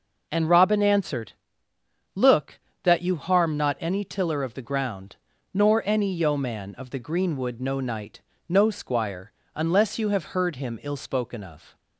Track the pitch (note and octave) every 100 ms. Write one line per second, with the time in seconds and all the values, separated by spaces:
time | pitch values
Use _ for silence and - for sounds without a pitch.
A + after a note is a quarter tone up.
0 | _ _ _ E3 D#3+ F3 F#3 G#3 G3+ G3+
1 | - B2 A2 _ _ _ _ _ _ _
2 | _ F#3+ B3+ D#3+ - - _ _ F3 F3
3 | F3 E3 F3 F#3 E3 D3 D3 C#3 E3 G3
4 | G3+ - F3 D3+ C3 C3+ A#2 C#3 C3 G2
5 | F#2+ - _ _ _ F#3 G#3 A3 - G#3+
6 | G3+ F3 D#3 C#3+ C3 A2 G2 G2+ B2+ C3+
7 | A#2 E3+ F#3 C#3 B2 A#2 C3 C3+ B2+ A2
8 | G#2 - _ _ - F#3 G#3+ - - A#2+
9 | G#2+ F#2 F#2+ _ _ - E3 F#3 A3 -
10 | G#3+ G3+ - F#3 F3+ C3 C3 A#2 C#3+ C#3+
11 | - C3 A#2+ A2+ F#2+ D2+ - _ _